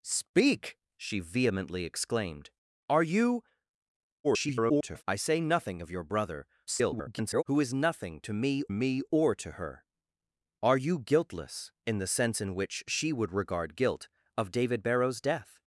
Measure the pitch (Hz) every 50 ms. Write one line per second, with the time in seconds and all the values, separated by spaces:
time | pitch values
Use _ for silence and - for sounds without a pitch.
0 | _ - - - - _ _ 175 247 285 - - - - - _ _ _ _ _
1 | - - 110 98 85 82 87 123 127 117 95 95 92 73 87 92 87 76 - -
2 | - - 120 113 104 87 78 73 - - _ _ _ _ _ _ _ - 139 160
3 | 170 156 175 214 233 240 247 233 _ _ _ _ _ _ _ _ _ _ _ _
4 | _ _ _ _ - 147 113 - - 147 135 123 113 117 147 147 - - - -
5 | _ - 98 104 - - 156 165 165 156 165 170 - - 92 85 85 80 90 90
6 | 82 76 101 107 107 - 80 73 67 _ _ _ _ - - - 120 95 98 110
7 | - 127 - - 113 - - 120 - - 139 147 147 120 127 135 147 165 160 -
8 | - 90 80 73 - - 107 104 123 139 139 139 143 - 98 104 123 135 131 131
9 | 135 _ - 156 160 139 101 - - 85 73 - 87 76 65 - _ _ _ _
10 | _ _ _ _ _ _ _ _ _ _ _ _ - 117 131 135 131 160 180 151
11 | 110 - 135 160 170 _ - 82 73 - - - - - _ _ _ 117 110 101
12 | 95 92 - - 123 117 110 - 104 98 90 92 98 - - - - - - -
13 | 151 160 151 120 110 85 87 101 95 - 92 85 85 80 - - 127 117 82 -
14 | - - _ _ _ _ _ - 110 95 - 120 123 117 123 110 95 117 120 123
15 | 123 131 123 110 - 139 160 147 101 - - _ _ _ _